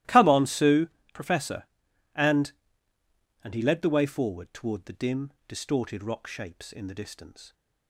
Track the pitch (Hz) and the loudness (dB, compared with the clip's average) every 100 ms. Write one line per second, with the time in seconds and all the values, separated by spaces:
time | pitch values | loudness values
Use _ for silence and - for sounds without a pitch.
0 | - 247 180 139 139 - 147 147 165 _ | 6 6 8 6 4 4 4 4 0 _
1 | _ - 147 175 - 92 - _ _ _ | _ -16 -4 -4 -2 -12 -12 _ _ _
2 | _ 151 147 147 143 _ _ _ _ _ | _ 0 2 4 0 _ _ _ _ _
3 | _ _ _ _ 113 113 120 160 175 151 | _ _ _ _ -10 -2 0 0 0 0
4 | 143 - 117 90 90 - 117 101 - 95 | 0 -2 -4 -6 -14 -8 -8 -8 -10 -6
5 | 123 131 139 _ - 110 - 139 113 98 | -4 -4 -8 _ -16 -14 -4 -4 -2 -8
6 | 104 113 - - 95 87 - - 95 98 | -8 -8 -10 -12 -12 -14 -18 -12 -12 -10
7 | 104 - 80 - - _ _ _ | -12 -14 -20 -20 -20 _ _ _